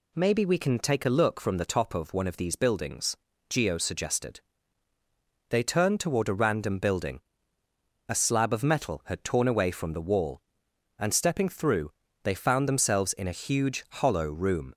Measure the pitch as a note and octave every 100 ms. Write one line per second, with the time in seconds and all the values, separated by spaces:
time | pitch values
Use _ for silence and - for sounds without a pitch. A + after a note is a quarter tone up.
0 | _ - F#3+ G#3+ F#3+ F3+ C#3+ A#2+ - C#3+
1 | C3 C3 D3+ - A2+ F#2 F2 A#2+ A2+ F2
2 | D#2+ F#2 F#2 - F2 - B2+ G2 D2 A#1+
3 | - - _ _ _ C3 G#2+ E2+ - E2+
4 | D#2 - B1 - _ _ _ _ _ _
5 | _ _ _ _ _ A#2+ A#2 E3 F#3 G#3
6 | E3+ B2 A2 G2 A2 G#2+ G#2 F#2+ G#2 F#2
7 | D#2+ C2 _ _ _ _ _ _ _ _
8 | - A#2 - A2+ A2 A2 C#3 D#3 - D2+
9 | - F#2 - B2 B2 A2 F#2 - E2+ D#2+
10 | E2 G2+ D#2 C2 _ _ _ _ _ -
11 | G#2 - F3 E3 F#3+ - D#3 G2 D2 _
12 | _ _ - F#2+ - B2+ C#3 C3+ - G2+
13 | F#2+ - F#2 E2+ - C#3 C#3 - - -
14 | C#3 F2+ D#2 D#2 F#2+ F2 C2